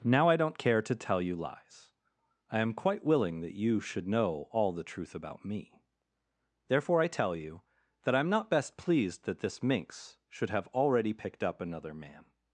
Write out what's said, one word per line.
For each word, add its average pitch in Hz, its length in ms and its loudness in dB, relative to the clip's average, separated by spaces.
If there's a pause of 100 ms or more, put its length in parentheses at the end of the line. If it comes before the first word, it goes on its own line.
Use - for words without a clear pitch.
Now 135 260 6
I 165 60 6
don't 156 220 -2
care 113 240 4
to 113 140 -2
tell 95 260 -2
you 90 140 -2
lies. - 560 -12 (580)
I 110 100 0
am 113 140 0
quite 196 320 -2
willing 104 360 2
that 85 120 -8
you 107 260 2
should 92 280 -6
know 95 440 0
all 107 200 0
the 85 120 -6
truth - 300 -10
about 78 320 -12
me. 101 340 -10 (880)
Therefore 151 340 2
I 165 60 2
tell 101 280 0
you 78 260 -10 (400)
that 127 140 2
I'm 143 140 2
not 208 200 0
best - 280 0
pleased 127 480 0
that 92 140 -4
this - 220 -4
minx - 560 -4 (100)
should - 220 -4
have 98 200 -2
already 123 440 2
picked - 320 -6
up 87 160 -2
another 80 340 -8
man." 78 320 -18 (280)